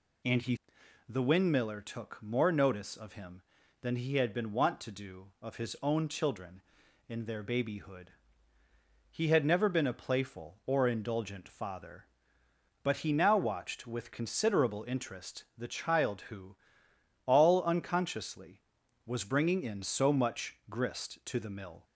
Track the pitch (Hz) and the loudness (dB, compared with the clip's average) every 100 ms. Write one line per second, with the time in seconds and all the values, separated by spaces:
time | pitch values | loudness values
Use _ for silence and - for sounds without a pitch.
0 | _ _ 127 123 120 120 _ _ - - | _ _ 0 2 2 -4 _ _ -20 -20
1 | - 117 127 170 185 143 110 104 - - | -6 -2 2 4 4 2 0 -6 -10 -12
2 | 104 - 107 120 170 156 139 104 98 - | -10 -12 -4 2 2 4 2 2 -6 -12
3 | 107 - 92 90 _ _ _ _ 123 123 | -12 -12 -14 -16 _ _ _ _ -4 -2
4 | 127 139 120 110 113 104 156 - - 101 | 0 0 2 0 -2 2 2 0 -12 -10
5 | 101 92 95 _ 113 - 117 - 139 156 | -12 -14 -18 _ -12 -8 -8 -4 0 0
6 | 156 - 151 101 90 92 _ _ _ _ | -2 0 -2 -2 -12 -18 _ _ _ _
7 | - 117 110 107 104 123 113 104 90 92 | -8 -6 -4 -6 -2 -2 -2 -8 -12 -16
8 | 87 _ _ _ _ _ _ _ _ _ | -18 _ _ _ _ _ _ _ _ _
9 | _ - 160 160 147 180 202 170 139 113 | _ -2 4 4 4 2 4 2 0 -2
10 | - 127 131 - 80 95 - 135 123 113 | 0 0 0 -8 -14 -12 -2 2 2 2
11 | 107 117 98 98 - - 104 92 85 87 | -2 -2 -4 -10 -14 -8 -8 -8 -12 -18
12 | _ _ _ _ _ _ _ _ 139 139 | _ _ _ _ _ _ _ _ -2 0
13 | 156 147 185 214 117 92 - - 123 117 | 2 4 6 6 4 -2 -6 -12 -6 -6
14 | - - 117 - 220 196 123 104 110 127 | -6 -6 -4 0 4 4 4 0 -4 -6
15 | - 95 - - - - 120 - - 165 | -6 -12 -12 -16 -20 -12 -8 -6 0 2
16 | 127 101 - 104 95 - _ _ _ _ | 2 -2 -10 -12 -12 -20 _ _ _ _
17 | _ _ - 135 160 180 - 147 - 175 | _ _ 4 6 8 6 4 0 0 -2
18 | 180 110 - - 87 113 _ _ _ _ | 0 -6 -8 -12 -16 -20 _ _ _ _
19 | - 120 104 135 165 185 127 101 92 - | -6 -4 2 2 4 2 -2 -6 -6 2
20 | 139 143 120 - - - - 110 123 - | 4 6 2 0 -10 -12 -10 -2 -2 -2
21 | - - - 120 104 101 95 85 _ | -10 -12 -6 -4 -4 -8 -10 -14 _